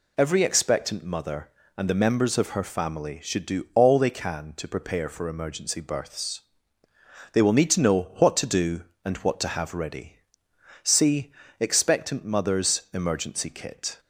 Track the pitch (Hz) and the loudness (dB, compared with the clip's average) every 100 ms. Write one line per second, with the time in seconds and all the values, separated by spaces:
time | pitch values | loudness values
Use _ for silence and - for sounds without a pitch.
0 | _ - 143 190 170 - - 113 - 104 | _ 0 2 4 4 2 2 2 2 -6
1 | 87 85 76 76 - _ _ - 95 92 | -4 -6 -4 -8 -10 _ _ -4 0 2
2 | 107 120 123 120 104 - 92 - 82 80 | 2 2 0 0 -2 -4 -4 -4 -4 -6
3 | 76 71 - 104 85 95 - 117 127 135 | -8 -10 -6 -6 -4 -6 0 4 6 6
4 | 127 - 95 80 78 76 - 95 - 90 | 2 -2 -8 -6 -10 -12 -8 -8 -4 -4
5 | 76 - 82 80 80 - 73 85 76 73 | -4 -6 -6 -6 -8 -8 -8 -10 -6 -8
6 | 69 - - - _ _ _ _ _ _ | -8 -10 -8 -10 _ _ _ _ _ _
7 | _ - - 117 104 117 165 - 117 95 | _ -20 -2 4 6 6 4 4 4 4
8 | 90 - 170 - - 95 85 85 - _ | 0 4 4 4 0 0 0 -4 -10 _
9 | 98 95 95 - 90 - 82 87 78 67 | -8 -2 -2 -2 -6 -4 -6 -6 -8 -8
10 | - _ _ _ _ _ - - - - | -16 _ _ _ _ _ -20 -8 0 4
11 | 151 147 - - - _ 113 - - 156 | 4 2 -6 -20 -20 _ 0 2 2 0
12 | - 135 107 104 95 95 92 - _ 92 | -2 -8 -2 0 2 0 0 -2 _ -4
13 | 87 80 78 - 80 - - - - - | -2 -2 -6 -8 -10 -12 -14 -10 -12 -10